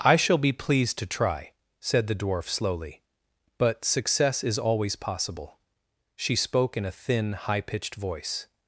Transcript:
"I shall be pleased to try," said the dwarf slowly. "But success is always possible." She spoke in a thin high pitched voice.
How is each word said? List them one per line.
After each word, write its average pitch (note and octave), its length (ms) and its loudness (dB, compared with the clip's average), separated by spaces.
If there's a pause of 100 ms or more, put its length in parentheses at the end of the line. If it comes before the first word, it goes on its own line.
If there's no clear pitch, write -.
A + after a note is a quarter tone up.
"I C#3+ 120 8
shall E3+ 220 2
be C#3+ 140 2
pleased C3 480 0
to G#2 60 -4
try," E2+ 480 -2 (260)
said A#2 280 2
the G#2+ 80 0
dwarf F#2+ 320 -2
slowly. E2+ 540 -4 (560)
"But A#2 260 2
success - 600 0
is A2+ 160 0
always A2 360 0
possible." F2+ 640 -6 (560)
She - 200 -2
spoke B2+ 420 0
in G#2 80 -2
a F#2 60 -4
thin A2 420 -2
high G#2 280 -2
pitched - 340 -6
voice. F2+ 540 -6 (180)